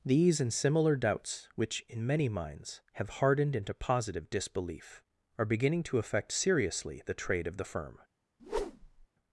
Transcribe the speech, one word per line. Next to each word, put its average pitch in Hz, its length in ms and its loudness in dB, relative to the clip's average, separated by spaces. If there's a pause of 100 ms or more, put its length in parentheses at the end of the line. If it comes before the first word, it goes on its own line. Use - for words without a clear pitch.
These 151 380 4
and 120 100 0
similar 156 440 4
doubts - 580 -2
which, - 340 -2
in 113 200 -6
many 143 200 2
minds, 82 540 -6 (120)
have - 280 -8
hardened 139 340 4
into 101 200 -4
positive 110 560 -2
disbelief, 90 720 -4 (340)
are 113 80 2
beginning 131 380 2
to 127 160 0
affect - 320 -2
seriously 95 760 0
the 95 80 -4
trade 90 320 -2
of 85 120 -6
the 92 80 -6
firm. 73 360 -8 (1300)